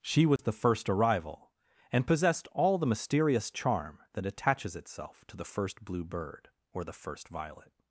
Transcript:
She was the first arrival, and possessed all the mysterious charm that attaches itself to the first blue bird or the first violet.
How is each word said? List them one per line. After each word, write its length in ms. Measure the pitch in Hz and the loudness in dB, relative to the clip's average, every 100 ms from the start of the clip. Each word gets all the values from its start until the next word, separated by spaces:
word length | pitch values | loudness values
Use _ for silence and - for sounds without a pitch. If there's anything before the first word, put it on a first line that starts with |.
She 240 | - - | 2 4
was 180 | 160 139 | 6 4
the 80 | - | 2
first 380 | - 120 110 - | 2 2 2 0
arrival, 600 | 98 113 101 80 78 _ _ _ _ _ | 2 4 2 -2 -14 _ _ _ _ _
and 160 | 123 135 | -2 2
possessed 400 | 165 170 160 - | 4 4 2 -6
all 240 | 131 175 190 | 0 2 2
the 100 | 147 | 2
mysterious 640 | 107 - 143 156 120 - | 0 0 2 4 2 -2
charm 480 | - 135 98 76 - _ | -4 0 0 -4 -14 _
that 120 | - | -6
attaches 500 | 95 - - 135 101 | -6 -2 0 0 -4
itself 500 | 80 - - 76 - - | -10 -14 -14 -14 -16 -20
to 100 | 104 | -14
the 80 | |
first 380 | 85 - 95 - | -8 -4 -4 -6
blue 200 | 101 90 | -8 -6
bird 460 | 85 87 78 - - _ _ | -6 -8 -8 -14 -20 _ _
or 100 | 92 | -8
the 100 | 82 | -8
first 360 | - - 73 - | -10 -12 -12 -10
violet. 420 | 82 78 73 - _ _ | -10 -10 -12 -20 _ _